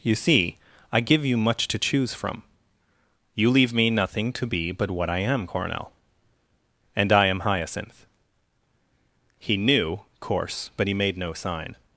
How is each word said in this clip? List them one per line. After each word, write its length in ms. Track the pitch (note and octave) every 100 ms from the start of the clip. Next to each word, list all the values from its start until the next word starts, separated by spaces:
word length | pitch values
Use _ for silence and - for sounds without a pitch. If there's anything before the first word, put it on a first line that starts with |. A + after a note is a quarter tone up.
you 140 | A2+
see, 420 | G#2+ - C#3 E2+ - _ - _
I 80 | A#2
give 240 | A2+ D#3
you 120 | C#3 A#2+
much 300 | A2 A#2 -
to 100 | -
choose 340 | - C#3 B2+
from." 300 | - - - - _ _ _ _ _ _ _ _
"You 140 | - A2+
leave 240 | C3+ B2+
me 160 | A#2 A2+
nothing 440 | A2 F#2+ A2+ A2+
to 120 | -
be 260 | B2 F#2 E2+
but 200 | F#2 G2+
what 180 | F2+ E2+
I 100 | F2
am 280 | G#2 C3+
Coronel." 480 | F2+ F2+ F2 E2 - _ _ _ _ _ _ _ _ _ _
"And 180 | - G2+
I 140 | G#2 G2
am 140 | F#2
Hyacinth." 640 | G#2 F#2+ D#2+ G2+ G2+ - _ _ _ _ _ _ _ _ _ _ _ _ _ _
He 180 | - G2
knew, 480 | A2 C#3 D#2+ F#2 - _
course, 500 | - F#2 E2+ - - -
but 120 | G2
he 60 |
made 220 | G2 G2 F#2
no 160 | F2
sign. 440 | D#2+ F#2+ E2 C#2+ - _